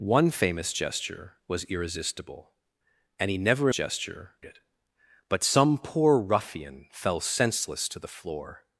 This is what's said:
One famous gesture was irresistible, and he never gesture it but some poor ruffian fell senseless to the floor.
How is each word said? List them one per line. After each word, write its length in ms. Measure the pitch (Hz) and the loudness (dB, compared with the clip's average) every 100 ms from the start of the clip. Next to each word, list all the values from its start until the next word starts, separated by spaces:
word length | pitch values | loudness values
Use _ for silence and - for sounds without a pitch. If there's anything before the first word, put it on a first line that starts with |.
One 300 | 101 127 165 | 4 4 4
famous 420 | - 92 85 - | 2 0 0 -4
gesture 640 | - 78 - - 85 85 _ - | -4 -4 -4 -8 -10 -16 _ -6
was 160 | 87 | -6
irresistible, 880 | - 90 85 82 78 - 71 69 - _ _ _ _ _ _ - | -4 -4 -4 -4 -6 -8 -12 -16 -18 _ _ _ _ _ _ -4
and 100 | 98 | -2
he 80 | 95 | 0
never 320 | 98 131 139 | 2 4 2
gesture 640 | - 73 - - 90 87 _ | 0 -4 -6 -8 -12 -16 _
it 140 | - - _ _ _ _ _ _ _ | -20 -20 _ _ _ _ _ _ _
but 160 | 95 | 0
some 340 | - 139 147 147 | 4 6 6 4
poor 420 | - 165 156 139 | 0 4 6 6
ruffian 680 | 98 104 - 80 71 67 - | 4 0 0 -12 -12 -14 -18
fell 280 | - 98 87 | -4 -2 0
senseless 680 | - - 120 - - 73 - | -2 2 2 0 -6 -6 -8
to 120 | 87 | -8
the 80 | 80 | -12
floor. 560 | - 90 76 69 - _ | -12 -8 -8 -10 -16 _